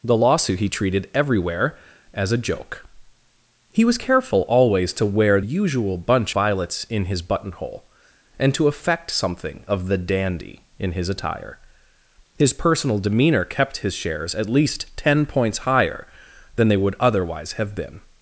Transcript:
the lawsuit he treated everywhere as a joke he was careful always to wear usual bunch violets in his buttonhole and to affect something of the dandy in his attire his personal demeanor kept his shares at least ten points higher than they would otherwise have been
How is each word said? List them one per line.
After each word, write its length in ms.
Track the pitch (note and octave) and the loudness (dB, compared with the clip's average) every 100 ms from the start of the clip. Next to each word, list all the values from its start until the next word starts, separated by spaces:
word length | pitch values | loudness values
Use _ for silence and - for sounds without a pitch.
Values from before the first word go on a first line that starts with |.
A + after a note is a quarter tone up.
the 140 | A#2 A2+ | 2 4
lawsuit 420 | A#2 E3 - F#2 | 4 4 0 0
he 100 | G#2 | -2
treated 400 | - G2 F#2+ F#2+ | 0 0 0 0
everywhere 640 | C3+ C#3+ A2+ F2 E2+ C3+ - - _ _ | -2 2 2 0 0 -2 -4 -20 _ _
as 180 | - G2 | -4 0
a 60 | A#2+ | 0
joke 500 | A2+ D#2 - - - - - _ _ _ _ _ _ | -2 -6 -8 -16 -18 -20 -20 _ _ _ _ _ _
he 140 | - | 2
was 120 | A3+ | 2
careful 480 | A#3+ - C4 B3+ G2 | 2 2 2 4 0
always 500 | - B2 B2 F#2+ F2+ | 4 4 6 4 0
to 120 | - G#2+ | 0 0
wear 340 | G2+ G#2+ G2 | 4 4 4
usual 580 | G2+ F3 G3+ C3+ G2+ F2+ | 2 -2 0 0 -2 -4
bunch 360 | F2 B2+ G2+ | 2 2 2
violets 560 | G2+ G#2 G2 F2 - - | 0 0 0 -4 -8 -6
in 200 | A2 | -4
his 160 | F2+ F#2 | -2 -4
buttonhole 640 | E2+ G2 G2 F2 C2 - _ _ _ _ _ - | -2 -4 -4 -10 -12 -12 _ _ _ _ _ 0
and 140 | C3+ | 0
to 140 | - D3 | 2 0
affect 440 | - - E3 - | 0 -4 -4 -4
something 520 | - F#2+ F2 D#2 C#2 - | -4 -4 -4 -10 -12 -4
of 200 | G2+ F#2 | -4 0
the 100 | G2 | -2
dandy 680 | F2+ F#2+ F#2+ E2+ - - _ - | 0 -2 -2 -4 -10 -20 _ -8
in 140 | G2 | -6
his 160 | F2+ F2+ | -4 -4
attire 500 | G2 D#2 - - - - _ _ _ _ _ _ _ | -4 -6 -8 -12 -18 -20 _ _ _ _ _ _ _
his 160 | C#3+ | 0
personal 460 | - E3+ D#3+ C#3+ G#2+ | 2 0 0 0 0
demeanor 440 | G2+ A2 D3 C3 | 2 4 4 2
kept 340 | F2 - - - | 0 -2 -4 -2
his 160 | G2+ | -6
shares 400 | - F2 D#2 E2 | -4 -6 -6 -6
at 160 | F#2+ G#2+ | -6 0
least 460 | C3 D3+ - - | 2 2 -2 -12
ten 300 | - D3+ D3 | -4 0 2
points 340 | D3 C#3 A2+ G2+ | 0 0 0 -2
higher 480 | B2+ C3 F2+ - - - - - - | 0 2 2 -4 -16 -20 -20 -20 -8
than 120 | - A2+ | 0 4
they 80 | G2+ | 4
would 180 | G2 - | 2 2
otherwise 540 | B2 G#2 E2+ D#2+ D2+ | 2 2 -2 -6 -8
have 220 | - G#2 | -8 -6
been 260 | G2+ D2 G2 - _ | -6 -10 -14 -20 _